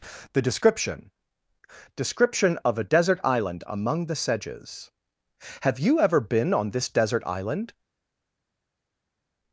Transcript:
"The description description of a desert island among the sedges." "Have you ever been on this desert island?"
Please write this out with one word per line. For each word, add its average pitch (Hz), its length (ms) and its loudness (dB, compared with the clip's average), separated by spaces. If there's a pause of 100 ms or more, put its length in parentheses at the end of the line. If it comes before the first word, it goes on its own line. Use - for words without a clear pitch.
(320)
"The 139 80 4
description 120 720 0 (840)
description 175 680 0
of 117 140 2
a 110 40 -4
desert 170 400 2
island 101 440 0
among 120 400 -4
the 156 80 -4
sedges." - 720 -6 (720)
"Have 127 160 0
you 233 220 2
ever 170 200 4
been 120 360 0
on 107 160 -2
this 127 180 -4
desert 113 380 2
island?" 107 480 -6 (1800)